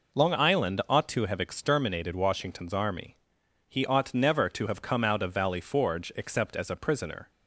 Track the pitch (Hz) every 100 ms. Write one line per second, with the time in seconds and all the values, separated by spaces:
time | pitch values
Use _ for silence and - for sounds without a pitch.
0 | _ 131 160 160 156 190 92 95 - 139
1 | - 127 101 92 92 - - 147 123 87
2 | 87 90 95 95 92 - 87 98 104 90
3 | - _ _ _ _ _ _ 131 135 135
4 | 131 127 139 151 101 - 101 101 - 127
5 | 113 107 95 92 95 90 - 143 113 82
6 | - - - - 107 - - 90 - 147
7 | 82 - - _